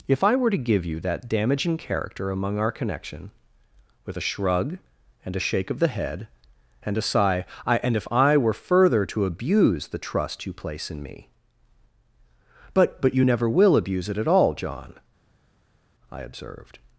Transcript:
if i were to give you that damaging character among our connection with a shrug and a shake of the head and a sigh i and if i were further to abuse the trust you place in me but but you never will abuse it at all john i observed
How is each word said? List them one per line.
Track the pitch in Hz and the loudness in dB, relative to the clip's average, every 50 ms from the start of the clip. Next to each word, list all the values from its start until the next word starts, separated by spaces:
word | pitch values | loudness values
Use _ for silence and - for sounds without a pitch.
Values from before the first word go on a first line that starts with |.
| - | 0
if | - 135 - 185 | 0 0 2 2
i | 202 240 | 2 2
were | 269 254 233 | 2 2 0
to | 196 | 0
give | 151 120 117 107 95 85 | 0 2 2 2 2 2
you | 87 80 80 | -2 -6 -4
that | - 92 85 73 - 117 | -2 -2 -4 -4 -4 -2
damaging | 110 104 104 120 139 139 - 175 165 | -2 0 2 0 0 0 0 -2 -2
character | 160 - - 98 78 - - - - 98 98 | -4 -4 -4 -4 -4 -4 -6 -8 -6 -4 -4
among | 95 95 98 98 104 | -2 -2 -2 -2 -2
our | 104 107 113 | -2 -2 -2
connection | - - 127 107 80 76 - - - 80 85 98 _ _ _ _ _ _ _ _ _ - _ _ _ _ _ | -2 -4 -4 -4 -4 -6 -8 -12 -12 -12 -14 -16 _ _ _ _ _ _ _ _ _ -20 _ _ _ _ _
with | - 90 | -8 -8
a | 92 | -6
shrug | - - - - 98 92 90 90 104 143 180 180 _ _ _ _ _ _ _ _ _ | -6 -6 -4 0 0 2 2 2 0 -2 -6 -10 _ _ _ _ _ _ _ _ _
and | 95 92 | -6 -4
a | 95 | -4
shake | - - - 95 95 - | -2 0 0 0 0 -2
of | - - | -2 0
the | 165 | 0
head | 151 107 98 78 69 76 90 113 - _ _ - - - _ _ _ _ _ - | -2 0 -4 -4 -4 -6 -8 -10 -14 _ _ -20 -20 -20 _ _ _ _ _ -6
and | 107 101 | -4 -2
a | 110 | -2
sigh | - - - 117 101 98 92 90 92 - - - - | -2 0 2 2 4 4 2 0 -2 -6 -14 -8 -2
i | 110 120 | 0 0
and | 117 - 127 117 | 0 0 0 -2
if | 107 - - | -2 -2 0
i | 113 123 135 143 151 | 2 4 4 6 4
were | 147 120 113 107 | 4 2 2 -2
further | - - - 180 185 190 175 131 107 98 | -2 -2 2 4 6 6 6 4 2 0
to | - - 110 101 | 0 0 0 0
abuse | 90 85 - 113 147 196 220 190 123 90 73 - | 0 -2 -4 -2 2 4 4 6 4 4 0 -4
the | - - 80 | -8 -8 -8
trust | - - - 95 76 - - - - | -8 -2 -2 -2 -2 -2 -6 -10 -10
you | 98 87 | -10 -10
place | - - 85 76 76 - - | -8 -8 -8 -8 -8 -8 -10
in | 82 73 71 | -8 -8 -8
me | 71 50 50 - _ _ _ _ _ _ _ _ _ _ _ _ _ _ _ _ _ _ _ _ _ _ _ _ _ _ - - - - | -10 -12 -16 -18 _ _ _ _ _ _ _ _ _ _ _ _ _ _ _ _ _ _ _ _ _ _ _ _ _ _ -20 -20 -2 2
but | 190 180 - - - | 2 2 2 2 0
but | 131 131 127 | 0 2 4
you | 127 | 4
never | 127 127 120 113 120 113 | 4 4 4 2 0 2
will | 117 165 208 202 156 | 4 4 6 6 6
abuse | 117 87 98 95 92 90 101 | 4 2 0 -4 -4 -2 -4
it | 98 | -4
at | 101 113 | -2 0
all | 151 180 196 139 87 73 | 2 4 4 4 2 0
john | - - 76 69 67 67 - - - _ _ _ _ _ _ _ _ _ _ _ _ _ _ _ _ _ _ _ _ _ _ | -2 -8 -8 -8 -10 -14 -16 -20 -20 _ _ _ _ _ _ _ _ _ _ _ _ _ _ _ _ _ _ _ _ _ _
i | 67 67 | -12 -12
observed | 65 - 64 - - 53 - - - _ - - _ _ _ | -12 -12 -12 -14 -14 -14 -14 -16 -18 _ -20 -20 _ _ _